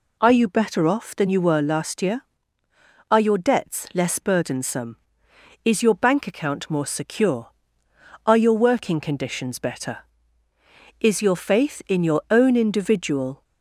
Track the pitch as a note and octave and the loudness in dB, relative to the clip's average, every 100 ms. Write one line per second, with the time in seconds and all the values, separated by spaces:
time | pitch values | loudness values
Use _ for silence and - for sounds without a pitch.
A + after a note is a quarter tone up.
0 | _ _ A3+ B3 A3+ A3+ G#3 - D#3+ G#3+ | _ _ 4 4 2 0 -2 0 0 -2
1 | - - G3 F#3+ F3 D#3 D3 D#3 D#3 - | -6 -4 -2 0 2 0 0 -4 -6 -6
2 | F#3 B3 _ _ _ _ _ _ _ _ | -4 -4 _ _ _ _ _ _ _ _
3 | _ A3 G#3+ G#3 A3 B3+ - - - F3 | _ 2 4 0 2 0 0 -14 -6 -2
4 | F3 - - F#3 E3 C3 B2+ C3+ A#2 A2+ | -2 -2 0 0 0 -4 -4 -6 -8 -14
5 | _ _ _ _ - _ A3+ G#3+ A#3 G#3 | _ _ _ _ -20 _ -2 2 2 2
6 | B3 C#4 - - D3 C#3+ - D3+ C#3+ - | 2 0 -4 -8 -6 -6 -4 -4 -4 -8
7 | C3+ - G#3 B2 A2+ _ _ _ _ _ | -10 -2 -2 -2 -10 _ _ _ _ _
8 | - - - A3+ A3+ A3 A#3+ B3 - D#3+ | -20 -6 2 4 4 4 2 2 -2 -4
9 | D#3 C#3 B2 - B2+ A#2+ B2 - - A2+ | -2 -6 -6 -6 -8 -6 -8 -8 -12 -12
10 | _ _ _ _ _ _ _ _ - _ | _ _ _ _ _ _ _ _ -20 _
11 | A3+ F#3 G#3 F3+ - G3+ D4 - - F#3+ | -2 0 -2 -2 0 0 0 -4 -4 0
12 | E3 D#3 _ A3+ C4 A#3+ A3 G3+ F#3 G#3+ | 2 0 _ 4 4 4 2 -2 0 -2
13 | - C#3+ C3 C3+ _ _ | 0 -4 -4 -10 _ _